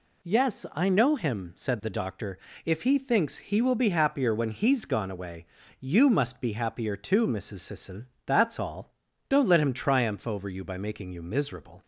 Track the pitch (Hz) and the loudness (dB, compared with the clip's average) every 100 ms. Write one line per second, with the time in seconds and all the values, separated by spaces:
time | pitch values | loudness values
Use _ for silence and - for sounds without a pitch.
0 | _ _ 170 214 269 - - - 190 185 | _ _ 0 2 2 -2 -4 0 2 4
1 | 262 285 160 110 87 - - 117 110 101 | 4 4 0 -2 -4 -6 -2 -2 -2 -4
2 | 95 - 104 92 - - - - 247 277 | -4 -6 -8 -8 -14 -10 -4 0 2 0
3 | - 233 151 - - 208 254 240 240 175 | 2 0 0 -4 -2 0 2 2 2 2
4 | 151 - 123 107 113 107 233 269 - 120 | 0 2 0 2 -2 0 2 2 0 -2
5 | 95 90 90 82 - _ - _ 131 175 | -2 -6 -8 -10 -16 _ -20 _ 0 4
6 | 285 175 123 - 120 104 117 - 110 101 | 6 4 2 -2 -4 -2 -4 -2 -4 -4
7 | - 208 208 110 - 95 - 101 - 95 | 0 0 2 -2 -4 -8 -8 -8 -10 -12
8 | 127 _ - 143 226 - 90 82 - _ | -14 _ 0 2 2 -2 -6 -6 -14 _
9 | _ _ _ 277 226 170 147 123 - 135 | _ _ _ 2 4 4 4 0 2 2
10 | 117 101 120 104 98 95 92 92 104 104 | 2 -2 -4 -4 -4 -6 -6 -4 -6 -6
11 | 90 87 85 123 143 87 - - | -8 -8 -2 -2 -2 -6 -14 -20